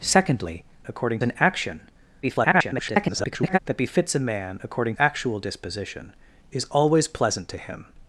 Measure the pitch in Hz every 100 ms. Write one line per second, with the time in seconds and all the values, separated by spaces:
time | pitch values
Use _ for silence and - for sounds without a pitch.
0 | - 190 185 120 85 82 - - - -
1 | 120 113 120 - 170 - - 80 - _
2 | _ - - 135 120 185 101 127 - 107
3 | - - - - - 185 - 123 123 -
4 | - 143 127 104 95 95 113 - 117 107
5 | 143 - 131 107 101 - 90 101 95 -
6 | 98 - - - - 131 - 143 151 160
7 | 147 - 113 101 85 85 - 82 - -